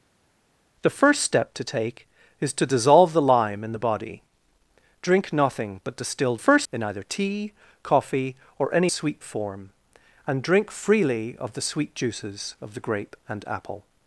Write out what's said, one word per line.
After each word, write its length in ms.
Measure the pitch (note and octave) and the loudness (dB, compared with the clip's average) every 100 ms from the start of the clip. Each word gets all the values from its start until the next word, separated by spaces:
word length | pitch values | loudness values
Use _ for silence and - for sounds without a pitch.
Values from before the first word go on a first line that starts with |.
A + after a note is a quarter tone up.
| _ _ _ _ _ _ _ _ | _ _ _ _ _ _ _ _
The 100 | D3+ | -2
first 320 | - C#4 D4 | 4 4 4
step 300 | - B2+ A2+ | 0 0 -2
to 100 | - | -8
take 420 | B2+ B2 A2+ - _ _ _ _ | -6 -4 -6 -8 _ _ _ _
is 140 | D3 | -6
to 140 | - C#3 | -2 0
dissolve 460 | C3 B2 D3+ F3+ | 2 8 8 8
the 80 | D#3+ | 4
lime 440 | C#3 B2 G#2+ G2+ | 4 4 2 -4
in 80 | A2 | -8
the 100 | A2 | -4
body. 400 | A#2 G#2 F#2+ F2+ _ _ _ _ _ _ _ _ | -2 -4 -6 -14 _ _ _ _ _ _ _ _
Drink 320 | - F#3 - | 2 2 2
nothing 480 | D3+ C3+ - G#2+ F#2+ | 2 2 0 -8 -8
but 140 | - - | -12 -8
distilled 440 | B2 - C3 A2+ | -10 -2 -2 2
first, 320 | - - - | 4 4 2
in 120 | A#2+ | -6
either 200 | G#2+ G2+ - | -6 -6 -8
tea, 460 | - G3 G3+ G#3 _ _ _ | -4 -2 -4 -8 _ _ _
coffee, 540 | - C#3+ - C3+ C3 B2+ _ _ | 2 2 2 -4 -4 -10 _ _
or 160 | C3+ | 0
any 200 | E3+ F3+ | 2 0
sweet 320 | - D3+ - | 0 -4 -6
form, 500 | - A2 G#2 G2 G2 _ _ _ _ _ - | -10 -8 -6 -10 -16 _ _ _ _ _ -4
and 160 | C3+ | -4
drink 300 | B2 F#3+ G#3+ | 2 2 2
freely 640 | - - G#3+ D#3 A#2 A2+ - | -8 2 2 2 -2 -6 -10
of 140 | C3 | -10
the 100 | C3 | -8
sweet 320 | - D#3 D3+ | -6 -4 -6
juices 600 | - B2+ - G#2+ G2 - - | -4 -6 -4 -12 -12 -14 -14
of 140 | A2 | -14
the 60 | G#2 | -10
grape 340 | - G#2 A2 - - | -6 -6 -6 -18 -12
and 160 | G#2 - | -12 -8
apple. 380 | G2 - G2 _ _ | -10 -10 -14 _ _